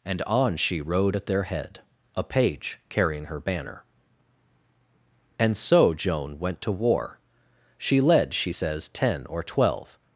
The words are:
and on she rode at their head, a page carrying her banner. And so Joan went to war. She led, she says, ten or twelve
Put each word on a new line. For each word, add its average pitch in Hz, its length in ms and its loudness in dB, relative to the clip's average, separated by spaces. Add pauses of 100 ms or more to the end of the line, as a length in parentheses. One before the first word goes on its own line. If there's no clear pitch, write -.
and 95 200 -4
on 117 320 2
she 80 260 -2
rode 90 360 2
at 95 100 -4
their 98 180 0
head, 78 360 -6 (360)
a - 80 -2
page - 560 -2 (100)
carrying 78 360 0
her 78 140 -8
banner. 76 440 -6 (1500)
And 113 180 2
so 135 380 4
Joan 76 460 -4
went 90 220 -4
to 110 100 -4
war. 98 480 0 (580)
She 135 240 2
led, 135 320 4
she - 180 -4
says, 80 400 -4
ten 82 380 -2
or 82 160 -6
twelve - 560 -2 (160)